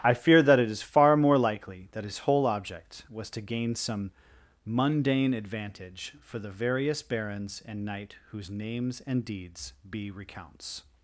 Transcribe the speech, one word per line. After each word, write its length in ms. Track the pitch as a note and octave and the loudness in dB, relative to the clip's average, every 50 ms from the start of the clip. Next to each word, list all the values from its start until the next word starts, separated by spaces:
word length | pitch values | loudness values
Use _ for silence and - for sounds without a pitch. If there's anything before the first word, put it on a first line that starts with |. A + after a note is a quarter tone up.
| - | 6
I 120 | B2 B2 | 4 2
fear 260 | - - E3 E3 E3 | 4 6 8 8 8
that 180 | D3 C#3 C#3 B2 | 10 8 6 6
it 100 | A#2+ A2 | 6 0
is 120 | G#2+ - | -2 -8
far 340 | - - - D3+ D3 D3 D3+ | -10 2 4 6 8 8 6
more 220 | D3+ D3 C#3+ C#3+ | 6 6 6 6
likely 500 | C3+ A#2+ A2 G#2+ G#2 - - F#2+ F#2 F#2 - | 6 4 2 0 -2 -10 -14 -16 -16 -18 -10
that 120 | - G#2+ G#2 | -10 -8 -8
his 160 | G2+ - - | -8 -10 -4
whole 280 | - - C#3 C#3+ C#3 | 0 2 2 4 2
object 560 | A#2+ G#2+ G2+ F#2+ - F#2 E2 - _ - - - - | 2 0 -2 -6 -8 -12 -14 -14 _ -20 -20 -18 -14
was 200 | G#2+ A2 G#2 - | -14 -12 -12 -10
to 120 | - A2+ | -10 -12
gain 340 | G#2+ G#2 A#2 A#2 A#2 A#2 A#2 | -8 -6 -4 -4 -2 -4 -4
some 360 | - - - A2 G2+ G2+ G2 _ _ _ _ - _ _ _ _ _ _ | -4 -6 -6 -4 -6 -6 -8 _ _ _ _ -20 _ _ _ _ _ _
mundane 720 | G#2+ A2+ B2 C3+ C#3+ D#3 D3+ C3+ C#3 C3+ C3+ C3+ C3 B2+ | -4 -2 0 0 2 2 2 2 2 2 2 2 0 -2
advantage 800 | A2+ G#2+ G2 A2+ A2 G#2 G2+ G2 - F#2+ F#2 F#2 - - - - - _ | -4 -6 -8 -8 -8 -8 -10 -12 -14 -16 -16 -14 -14 -14 -16 -16 -20 _
for 140 | - - A2+ | -12 -10 -10
the 120 | G2+ G#2 | -10 -10
various 520 | F#2+ G2 A#2 B2 B2+ C3 C#3 D3 D3+ D3 | -8 -4 -2 -2 0 0 -2 -2 -4 -6
barons 600 | - _ B2 A2+ G#2+ G#2 G2+ G2+ G2+ G2 - - - | -6 _ -6 -4 -4 -6 -6 -8 -8 -10 -12 -14 -12
and 180 | A2+ G#2+ G#2 G#2 | -10 -8 -8 -6
knight 320 | G#2 G2+ G2+ G#2 G2+ - - _ _ | -6 -8 -8 -10 -14 -18 -20 _ _
whose 180 | - G#2+ F#2 F2+ | -14 -12 -12 -10
names 520 | G2+ G2+ G#2+ A2 A#2 A#2+ B2 B2+ B2 - - | -10 -8 -8 -6 -6 -4 -6 -6 -6 -8 -8
and 180 | C#3 C3 B2+ A#2 | -4 -4 -4 -2
deeds 500 | - G#2 F#2+ F2+ F2 F2 - - - - _ _ F#2+ | -4 -8 -10 -10 -14 -16 -16 -16 -16 -18 _ _ -10
be 200 | G#2 G#2+ G2+ G2+ | -10 -8 -8 -8
recounts. 760 | F#2 G2 G2 - - G2 F2 D2+ C#2 - - - - - _ _ _ _ | -10 -12 -16 -14 -16 -16 -16 -16 -20 -18 -16 -16 -16 -16 _ _ _ _